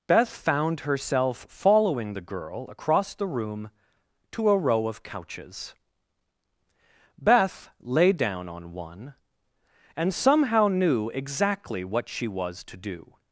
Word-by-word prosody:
Beth 235 0 +5
found 155 +2 -1
herself 135 -3 -1
following 190 - +3
the 100 -2 -8
girl 85 - -9
across 160 +6 0
the 200 -1 -4
room 105 - -6 0.6
to 220 -2 +1
a 200 - +6
row 115 -9 +1
of 110 - -8
couches. - - -11 1.4
Beth 215 -4 +3
lay 165 +10 +4
down 95 - -3
on 85 0 -12
one 90 - -12 0.8
and 170 +4 -1
somehow 255 - +4
knew 165 - +1
exactly 140 - -3
what 115 +6 -3
she 120 - -5
was 90 -2 -6
to - - -15
do. 90 -4 -11
135 Hz, 125 wpm, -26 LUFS, -, 1.4 s, a